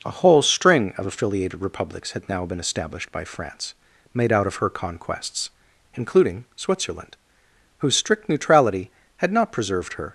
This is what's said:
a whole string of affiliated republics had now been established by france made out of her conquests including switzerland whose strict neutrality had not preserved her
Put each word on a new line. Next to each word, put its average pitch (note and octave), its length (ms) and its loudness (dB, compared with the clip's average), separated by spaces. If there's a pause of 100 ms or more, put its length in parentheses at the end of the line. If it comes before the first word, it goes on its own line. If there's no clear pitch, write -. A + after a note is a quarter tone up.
a - 80 -8
whole D#3+ 300 6
string C3+ 560 2
of G2 100 -6
affiliated F#2+ 560 -4
republics F#2 520 -6
had G#2 160 -8
now F#2 160 -4
been F2+ 140 -8
established E2 520 -6
by E2 140 -8
france - 500 -12 (380)
made A#2 180 2
out G2+ 160 4
of F#2+ 100 -4
her G#2 140 -2
conquests - 800 -8 (440)
including A#2+ 500 2 (100)
switzerland - 640 -6 (640)
whose C#3 180 2
strict - 320 0
neutrality B2+ 600 4 (260)
had F#3 160 -2
not A3 200 0
preserved F#2+ 420 -4
her E2 100 -10 (100)